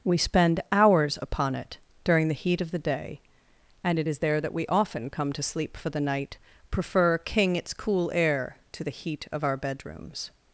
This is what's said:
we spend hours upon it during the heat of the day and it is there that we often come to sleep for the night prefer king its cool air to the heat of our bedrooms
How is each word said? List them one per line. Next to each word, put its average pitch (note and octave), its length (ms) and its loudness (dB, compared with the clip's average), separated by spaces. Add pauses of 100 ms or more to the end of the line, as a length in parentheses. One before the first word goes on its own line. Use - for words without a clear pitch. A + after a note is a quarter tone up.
we F3 140 4
spend E3+ 440 4 (100)
hours F#3+ 500 6
upon C3+ 340 -2
it - 220 -10 (260)
during D#3+ 240 4
the D#3 60 0
heat F3 280 0
of E3 100 -6
the F3 80 -4
day D3 420 -6 (640)
and E3+ 160 0
it D#3 100 0
is D3+ 120 -4
there D3+ 200 0
that - 140 -4
we E3 140 -4
often D#3+ 420 -2
come C#3+ 240 -4
to C#3+ 100 -6
sleep - 320 -6
for - 140 -6
the D3 100 -4
night C#3 380 -4 (340)
prefer F3 460 2
king F#3 380 0
its - 180 -6
cool F#3 400 -2
air D3+ 440 0 (140)
to - 120 -10
the C#3+ 80 -4
heat - 400 -8
of D3 120 -4
our C#3 140 0
bedrooms - 760 -10 (220)